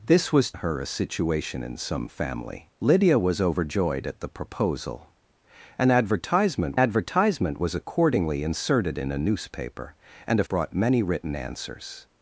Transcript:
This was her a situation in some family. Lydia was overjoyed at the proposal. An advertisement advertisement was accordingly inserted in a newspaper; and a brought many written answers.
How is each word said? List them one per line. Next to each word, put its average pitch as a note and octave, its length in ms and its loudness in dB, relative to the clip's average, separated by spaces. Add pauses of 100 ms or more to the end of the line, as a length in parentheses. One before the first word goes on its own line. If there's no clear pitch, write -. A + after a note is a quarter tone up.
This - 280 4
was C#3 200 4
her D#2+ 260 -4
a C#2 60 -6
situation D#2+ 760 -2
in A#1+ 140 -8
some C2 300 -6
family. A#1 640 -8 (120)
Lydia E3 360 6
was F2+ 240 2
overjoyed E2+ 640 0
at C#2+ 140 -8
the - 80 -8
proposal. D2 800 -4 (720)
An B2+ 100 4
advertisement A#2+ 880 2
advertisement B2 840 2
was E2+ 160 0
accordingly F2 680 0
inserted E2+ 540 0
in C#2 120 -2
a C#2 80 -2
newspaper; D2 800 -4 (320)
and A2+ 100 2
a G2 60 2
brought F2 320 -2
many A#2 280 2
written D#2 320 -2
answers. - 760 -10 (140)